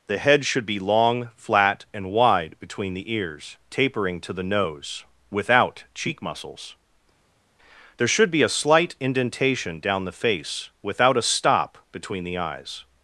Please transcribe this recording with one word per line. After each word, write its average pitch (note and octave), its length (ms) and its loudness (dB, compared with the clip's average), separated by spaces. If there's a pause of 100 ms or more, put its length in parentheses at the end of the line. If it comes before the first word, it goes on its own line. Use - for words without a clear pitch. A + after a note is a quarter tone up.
The G2+ 100 -2
head C#3+ 280 4
should B2 200 -2
be G2+ 140 -4
long, A#2 560 2
flat, G2+ 580 2
and F#2+ 180 -8
wide G2+ 480 2
between F#2+ 340 -8
the F#2 180 -8
ears, F2 460 -8 (120)
tapering G#2 520 -2
to - 120 -10
the F#2 100 -6
nose, F#2 640 -4 (240)
without G#2 640 2
cheek - 280 -8
muscles. D#2 540 -12 (1200)
There A#2+ 100 2
should G#3 240 2
be D#3 120 4
a G#2 60 4
slight D#3+ 500 2
indentation B2+ 800 -2
down F#2+ 260 0
the F2+ 80 -6
face, - 580 -4 (120)
without B2 340 4
a A2+ 60 2
"stop" - 560 0 (120)
between F#2 340 -8
the F2+ 120 -4
eyes. D2+ 480 -8 (180)